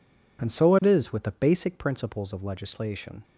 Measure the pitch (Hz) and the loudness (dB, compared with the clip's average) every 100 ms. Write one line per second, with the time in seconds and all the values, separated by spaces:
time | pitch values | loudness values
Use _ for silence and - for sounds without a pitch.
0 | _ _ _ - 117 - 165 190 196 190 | _ _ _ -8 -6 4 6 6 6 4
1 | 117 107 - - 139 180 180 - 143 127 | 2 -4 -6 0 2 2 -2 -4 -4 -4
2 | 113 107 98 98 101 95 92 - 110 98 | -6 -6 -8 -6 -8 -8 -10 -8 -6 -6
3 | - 104 - | -10 -16 -18